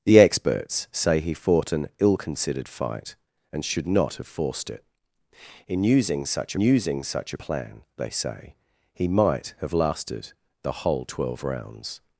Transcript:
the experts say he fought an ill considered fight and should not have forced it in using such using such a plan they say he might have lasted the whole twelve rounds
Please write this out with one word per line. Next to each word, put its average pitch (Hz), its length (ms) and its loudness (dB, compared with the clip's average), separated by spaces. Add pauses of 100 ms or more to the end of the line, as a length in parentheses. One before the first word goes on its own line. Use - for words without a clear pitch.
the 107 160 10
experts - 720 4
say 80 280 2
he 80 140 -4
fought 82 380 2
an 78 180 -2 (100)
ill 98 180 4
considered 67 500 -6
fight 57 480 -8 (380)
and 76 100 -6
should 78 240 -4
not 87 280 0
have - 120 -14
forced - 420 -6
it - 140 -14 (840)
in 92 160 -2
using 98 420 2
such - 340 -6
using 98 420 2
such - 300 -8
a - 40 -10
plan 55 480 -8 (140)
they 57 140 -8
say - 460 -8 (360)
he 90 160 -2
might 92 520 2
have 78 120 -6
lasted 78 600 -4 (300)
the 69 100 -4
whole 69 320 -2
twelve 64 400 -6
rounds 55 560 -10 (200)